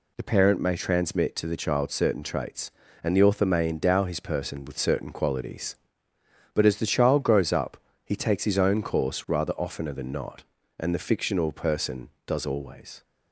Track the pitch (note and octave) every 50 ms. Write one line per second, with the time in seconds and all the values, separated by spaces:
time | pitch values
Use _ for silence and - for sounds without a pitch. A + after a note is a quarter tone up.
0 | _ _ _ - - - A2+ G2+ F#2+ G2 G2+ - D2 F2+ F2 F2 - - F2+ F2
1 | F2+ - - F2+ E2 - - - - E2 E2 - - D#2+ D2 C#2+ C#2+ - - -
2 | F2 D2+ G#1+ B1 D2+ - - C#2+ B1 - - - - - _ _ _ - - -
3 | - E2 F2+ F#2+ G2 G2+ G2 - G#2 F#2+ F2+ E2+ E2 E2 D#2+ D#2 - F2+ F#2 G2
4 | G2 F2+ F2 - - - D#2+ C#2+ C2+ - C#2 C#2 C#2 C#2 C#2+ - - E2+ D2+ -
5 | - D2+ - - E2 D2 C2+ B1+ A#1 G#1+ - - - - - _ _ _ _ _
6 | _ _ _ _ _ _ _ _ _ _ _ G#2+ G#2+ G#2+ G2+ - A2+ - - -
7 | B2 B2 C#3 D3 C3 - A2 G2+ F2+ - F2+ D#2+ C2+ - - - _ _ _ _
8 | _ _ G#2 - - A2+ G#2 - - A2 F2+ G2 F#2 F#2+ G2+ A2 G2+ - - D#2+
9 | C2+ C2+ C#2 - - - E2 D2+ D#2 D#2 - - F2 E2+ - - E2 D2+ C#2 C2+
10 | B1+ C2 C#2 D2 B1 - - - - _ _ _ _ _ _ - - F2 F2 E2+
11 | - - A#2 - - - G2+ F2+ E2 D#2 D2 - - E2 D#2 D2+ - - C2 B1+
12 | A#1+ B1+ _ _ _ - D#2+ D2+ D2 D2 C2+ C#2+ C#2 C2 B1+ C2 A#1+ - - -
13 | _ _ _ _ _ _